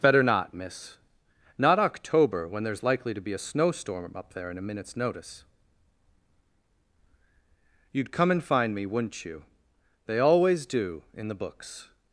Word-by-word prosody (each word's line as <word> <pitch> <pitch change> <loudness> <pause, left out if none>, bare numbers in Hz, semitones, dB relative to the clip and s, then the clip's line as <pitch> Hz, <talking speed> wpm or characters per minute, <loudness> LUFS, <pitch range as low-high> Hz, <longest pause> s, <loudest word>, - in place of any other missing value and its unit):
"Better 135 -1 +8
not, 120 -3 +2
Miss. 90 0 -12 0.6
Not 155 +8 +6
October, 155 - +2
when 105 +4 -6
there's 110 -2 -5
likely 125 -2 0
to 105 - -9
be 100 +1 -6
a - - -4
snowstorm 150 - -2
up - - -13
there 90 -1 -8
in 90 - -9
a - - -10
minute's 100 +2 -9
notice." 120 -3 -6 2.5
"You'd 135 -2 -3
come 175 +2 +4
and 175 -3 +2
find 120 -6 +2
me, 100 -1 -5
wouldn't 110 0 -4
you? 80 -3 -12 0.6
They 110 +1 -2
always 170 +3 +5
do, 90 - -4
in 110 -2 -10
the 110 - -6
books." - - -11
115 Hz, 155 wpm, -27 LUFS, 100-145 Hz, 2.5 s, Better